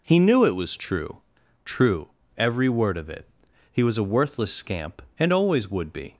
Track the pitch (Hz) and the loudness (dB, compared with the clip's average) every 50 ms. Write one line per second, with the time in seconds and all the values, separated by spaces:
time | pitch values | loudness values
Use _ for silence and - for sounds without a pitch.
0 | _ - 165 170 180 202 247 262 233 147 92 92 90 82 - - - - 98 82 | _ 4 4 6 6 6 6 6 4 4 2 -2 -6 -6 -6 -10 -6 -4 -4 -4
1 | 73 - - - _ _ _ _ _ _ _ _ _ - - - 127 120 95 80 | -4 -8 -12 -16 _ _ _ _ _ _ _ _ _ -14 0 2 2 2 2 0
2 | 73 _ _ _ _ _ _ - 113 120 117 123 131 131 120 113 113 101 90 85 | -6 _ _ _ _ _ _ -2 -2 0 0 0 0 0 2 2 0 0 -2 -4
3 | 78 78 76 - - _ _ _ _ _ _ _ _ _ _ - 120 117 110 110 | -8 -10 -12 -14 -16 _ _ _ _ _ _ _ _ _ _ 0 0 0 0 0
4 | 104 98 104 123 147 143 - - 110 98 - - - - 101 85 78 82 - - | -2 0 0 0 0 0 -2 -6 -6 -4 -6 -10 -8 -8 -8 -8 -8 -10 -12 -16
5 | - - _ - 156 175 180 185 202 196 170 131 101 98 101 92 82 76 - 76 | -20 -20 _ -2 0 0 2 2 2 2 0 0 -2 -2 -4 -4 -4 -6 -8 -12
6 | 69 - _ | -12 -12 _